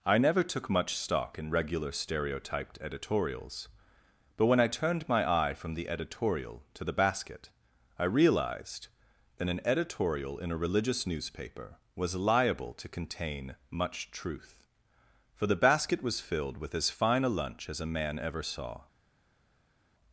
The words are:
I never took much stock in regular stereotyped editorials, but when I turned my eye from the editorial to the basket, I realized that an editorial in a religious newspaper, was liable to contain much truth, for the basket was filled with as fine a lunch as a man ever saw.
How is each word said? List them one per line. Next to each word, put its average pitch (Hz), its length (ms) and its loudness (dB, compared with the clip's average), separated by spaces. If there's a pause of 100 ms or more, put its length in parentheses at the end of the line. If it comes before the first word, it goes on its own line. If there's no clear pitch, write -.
I 101 120 6
never 165 260 4
took - 260 -6
much 92 260 2
stock - 420 -2
in 78 140 -6
regular 78 400 0
stereotyped 71 880 -4
editorials, 73 880 -4 (640)
but 110 120 6
when 123 120 8
I 117 80 6
turned 160 400 -2
my 104 220 4
eye 80 240 4
from 80 220 -6
the 82 120 -4
editorial 78 760 -4 (100)
to - 100 -10
the 82 100 -2
basket, - 560 0 (500)
I 87 60 2
realized 90 800 2 (500)
that 90 120 0
an 87 140 -2
editorial 85 760 0
in 87 120 -4
a 82 60 0
religious 104 480 2
newspaper, 64 720 -6 (180)
was 90 200 -2
liable 95 580 2
to - 140 -14
contain 73 680 -6 (140)
much 87 420 -4
truth, - 560 -10 (680)
for - 100 0
the 101 100 4
basket 143 460 4
was 123 180 -4
filled 71 380 -4
with 76 160 -8
as 82 160 0
fine 120 340 2
a 131 60 2
lunch 73 400 -4
as 80 120 -6
a 80 40 -4
man 78 320 -2
ever 78 240 -4
saw. 62 400 -8 (1300)